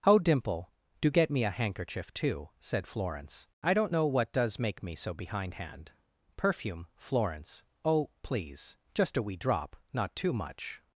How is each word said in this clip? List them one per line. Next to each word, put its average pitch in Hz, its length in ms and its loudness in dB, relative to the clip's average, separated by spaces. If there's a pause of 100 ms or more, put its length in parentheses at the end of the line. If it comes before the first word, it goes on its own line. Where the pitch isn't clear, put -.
"Oh 208 140 10
Dimple, 127 540 2 (280)
do 151 120 4
get 160 180 6
me 139 140 2
a 104 80 0
handkerchief 95 600 -4
too," 80 380 -2 (100)
said - 280 -2
Florence, 78 600 -6 (140)
"I 180 140 2
don't 208 180 2
know 160 160 2
what 131 240 2
does 120 280 0
make 113 220 -2
me 85 140 -6
so - 180 -4
behindhand." 87 760 -8 (460)
"Perfume, 92 580 -2
Florence?" 87 720 -2 (180)
"Oh, 156 280 2 (120)
please, 82 540 -4 (160)
just 190 240 2
a 123 60 2
wee 101 120 -4
drop, 90 400 -2 (180)
not 110 220 0
too 180 180 0
much." - 480 -6 (140)